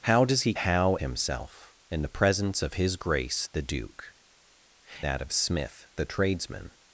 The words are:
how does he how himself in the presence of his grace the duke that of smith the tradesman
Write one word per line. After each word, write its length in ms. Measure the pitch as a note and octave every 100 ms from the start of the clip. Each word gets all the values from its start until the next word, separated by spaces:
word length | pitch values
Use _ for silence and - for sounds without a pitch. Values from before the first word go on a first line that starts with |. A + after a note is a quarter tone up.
how 200 | - A#2
does 160 | B2+ C3
he 100 | A#2 G2+
how 380 | F#2+ F2+ F#2+ F#2
himself 760 | C2+ B1 - C2+ - - - _ _
in 120 | E2
the 60 | D2
presence 520 | - G2 G2 G2+ -
of 120 | -
his 220 | - F#2 F#2
grace 520 | F2 D2 B1+ - -
the 100 | D#2
duke 520 | C#2 C#2 G#1+ - - - _ _ _ _ _ _ - -
that 180 | D2 C2+
of 100 | C2+
smith 560 | - - F2 C2+ - -
the 100 | -
tradesman 680 | - - G2 F2+ - G2 F2+ - _